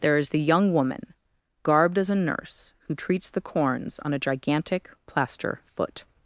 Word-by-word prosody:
There 150 0 +5
is 145 -1 +2
the 155 - +1
young 165 +5 +4
woman 135 -5 0 0.5
garbed 160 +4 +5
as 195 0 +2
a 200 - +2
nurse 175 -7 -3
who 155 - -3
treats 185 +5 -2
the - - -3
corns 150 -8 -2
on 150 -1 -3
a 140 - -1
gigantic 145 +7 -1 0.2
plaster - - -2
foot. - - -4
155 Hz, 175 wpm, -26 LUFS, 145-185 Hz, 0.5 s, There